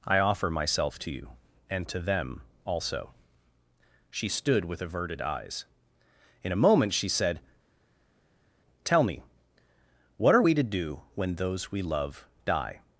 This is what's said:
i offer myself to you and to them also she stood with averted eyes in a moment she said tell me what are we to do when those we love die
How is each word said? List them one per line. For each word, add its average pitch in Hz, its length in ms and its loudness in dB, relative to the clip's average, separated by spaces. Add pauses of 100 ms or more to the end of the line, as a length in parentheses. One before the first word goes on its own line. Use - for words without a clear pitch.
i 95 120 2
offer 98 320 2
myself 76 500 -2
to - 120 -8
you 67 200 -12 (380)
and 90 180 -4
to - 120 -6
them 87 420 -2 (240)
also 82 480 -6 (960)
she - 180 -6
stood 107 380 2
with 85 160 -6
averted 87 400 -6
eyes 62 440 -6 (760)
in 95 80 -2
a 98 140 2
moment 147 280 6
she - 140 -2
said 87 320 0 (1400)
tell 165 200 4
me 85 180 -2 (960)
what 131 180 6
are 247 80 6
we 165 140 4
to 151 100 2
do 90 400 -4 (120)
when 92 220 -2
those 92 340 -2
we 101 100 -4
love 73 460 -4 (180)
die 69 360 -2 (180)